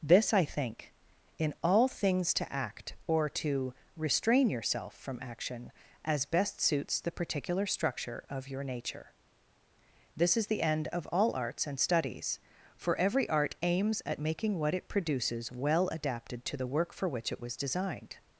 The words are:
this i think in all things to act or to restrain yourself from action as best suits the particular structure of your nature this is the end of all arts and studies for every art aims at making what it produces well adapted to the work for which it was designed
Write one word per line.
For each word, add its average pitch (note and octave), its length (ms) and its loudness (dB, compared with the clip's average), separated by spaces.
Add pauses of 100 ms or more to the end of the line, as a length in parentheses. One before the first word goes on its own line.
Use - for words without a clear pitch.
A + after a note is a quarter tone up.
this F3+ 300 8
i F#3+ 120 4
think - 480 -6 (440)
in D#3 160 0 (100)
all G#3 240 4
things F#3 480 0
to - 180 -4
act - 420 -6 (100)
or D#3 240 2
to C3+ 460 -2 (220)
restrain A#3 500 2
yourself A2+ 480 -2
from B2+ 240 -8
action B2 520 -8 (340)
as D3+ 180 0
best - 380 0
suits - 400 0
the E3+ 100 -2
particular F3 540 -2
structure - 640 -4
of C3+ 180 -6
your C3+ 160 -6
nature - 480 -6 (1040)
this F3 220 4
is G#3+ 80 0
the - 160 0
end D#3 260 2
of D#3+ 240 -4
all G#3+ 220 4
arts B2 320 -2
and C#3+ 140 -6
studies - 580 0 (380)
for - 200 0
every G3+ 320 2
art D3+ 340 0
aims F#3 440 2
at - 140 -4
making D#3+ 400 0
what D3+ 160 2
it - 160 -6
produces C3 600 -2
well D3+ 420 2
adapted B2 520 -4
to - 140 -4
the B2+ 100 -2
work D3+ 240 0
for - 160 -2
which C3 240 -2
it B2+ 80 -6
was A#2+ 160 -8
designed C#3 640 -4 (220)